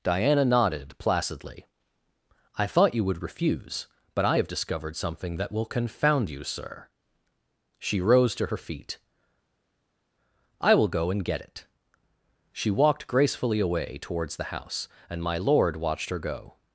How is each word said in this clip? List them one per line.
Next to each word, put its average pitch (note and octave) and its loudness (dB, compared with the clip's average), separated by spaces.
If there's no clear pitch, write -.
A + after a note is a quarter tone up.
Diana A2+ 2
nodded F#2+ 2
placidly. - -4
"I G#2+ 0
thought E3+ 2
you A2 2
would F#2 0
refuse, F2+ -4
but F#2+ 2
I C#3 2
have A2+ 2
discovered D#2+ -6
something E2+ -4
that F#2+ -4
will G#2+ -2
confound B2 0
you, C#2 -8
sir!" - -10
She G2 -2
rose A#2+ 4
to G#2 -2
her - -4
feet. - -10
"I G#3+ 4
will A#2+ 6
go E2+ 0
and G2 -2
get D#2+ -2
it." - -16
She - -2
walked C#3 2
gracefully A#2+ 2
away E2+ 0
towards E2 -4
the - -6
house, - -8
and E2+ -6
my E2+ 0
lord F#2+ 2
watched D#2+ -4
her - -4
go. A#1+ -8